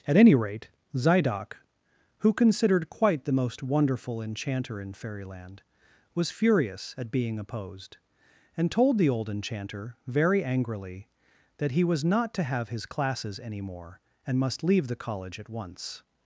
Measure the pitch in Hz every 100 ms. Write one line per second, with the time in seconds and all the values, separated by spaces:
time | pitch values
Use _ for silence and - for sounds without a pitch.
0 | - 156 233 135 107 110 - _ _ 131
1 | 135 185 131 101 98 - _ _ _ _
2 | _ _ 220 208 233 208 220 185 160 -
3 | 214 156 - 131 123 - 131 147 147 127
4 | - 113 110 110 - 131 123 104 98 95
5 | 113 104 95 92 90 98 _ _ _ _
6 | _ 170 170 - 226 208 110 95 - -
7 | 117 127 117 110 107 113 95 95 - -
8 | _ _ _ _ _ - 170 - 262 233
9 | 156 117 107 104 - 107 98 101 110 -
10 | - 127 165 196 139 131 117 107 95 92
11 | - _ _ _ _ - 143 135 175 165
12 | 160 214 226 - 135 127 113 117 - -
13 | 135 127 110 98 113 101 98 87 85 87
14 | _ _ - 127 131 - 165 196 131 120
15 | - 101 92 90 107 113 90 90 - -
16 | _ _